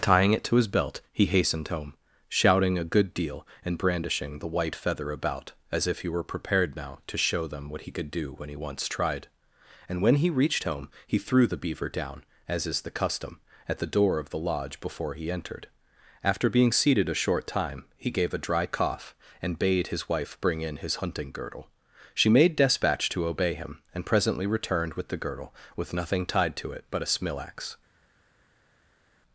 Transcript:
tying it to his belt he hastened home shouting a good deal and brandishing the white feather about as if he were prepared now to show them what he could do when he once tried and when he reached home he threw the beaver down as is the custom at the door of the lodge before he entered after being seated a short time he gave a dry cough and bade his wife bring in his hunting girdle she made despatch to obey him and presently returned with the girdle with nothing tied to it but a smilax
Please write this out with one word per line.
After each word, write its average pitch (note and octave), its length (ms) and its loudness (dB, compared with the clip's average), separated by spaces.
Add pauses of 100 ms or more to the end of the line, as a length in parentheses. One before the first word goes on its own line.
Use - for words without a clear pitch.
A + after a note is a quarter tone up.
tying G2 320 6
it - 120 0
to - 100 2
his A#2+ 120 4
belt F#2+ 340 -2 (100)
he G#2+ 160 4
hastened E2 400 0
home D2+ 260 -6 (340)
shouting F#2 500 4
a E2+ 60 -2
good F#2+ 300 2
deal D2+ 320 -4 (180)
and F2 140 -2
brandishing D#2+ 600 -2
the E2+ 80 -6
white E2 280 -2
feather D2+ 360 -4
about C#2+ 400 -6 (200)
as - 140 0
if F2 140 -2
he F2 120 -6
were E2+ 140 -2
prepared F2+ 540 -2
now C#2+ 300 -10
to - 100 -6
show E2 300 -2
them D2 220 -8
what D2 120 -8
he - 100 -12
could D#2+ 180 -6
do D2 280 -4
when D2 100 -10
he D2 80 -10
once C#2+ 340 -6
tried D#2 400 -2 (640)
and F2+ 120 -2
when A#2 140 6
he D#3 140 2
reached C#3+ 340 2
home D2 260 -4 (180)
he G#2+ 100 0
threw B2 300 4
the F2 100 -4
beaver D2+ 320 -4
down C#2+ 340 -6 (240)
as E2+ 200 -2
is - 140 -4
the - 100 -8
custom - 480 -4 (280)
at - 120 -2
the E2 80 -2
door F#2+ 320 4
of D2 100 -8
the D#2+ 80 -4
lodge D2+ 420 -4
before D#2 360 -6
he D#2+ 160 -4
entered - 340 -6 (580)
after G2 240 2
being A#2+ 240 6
seated A2 380 4
a D#2+ 60 -2
short E2+ 320 2
time C#2+ 380 -4 (120)
he B2 140 -4
gave F2+ 220 0
a D2+ 100 -4
dry E2+ 240 2
cough - 480 -2 (260)
and F2+ 180 -4
bade F#2 280 2
his E2 200 -6
wife D#2+ 320 -4
bring E2 220 0
in D#2 160 -4
his - 180 -4
hunting D#2 380 -4
girdle C2 360 -10 (460)
she - 160 4
made D3+ 260 8
despatch B2 540 2
to E2+ 160 -2
obey E2+ 280 0
him D2+ 260 -10 (140)
and F2 120 -6
presently G2+ 420 2
returned E2+ 480 -2
with - 120 -6
the F#2 100 -4
girdle C2+ 360 -8 (220)
with F2 180 -4
nothing F2+ 320 0
tied F2 320 0
to D2 140 -6
it - 180 -10
but F2 120 -4
a D#2 40 -4
smilax - 720 -6 (1600)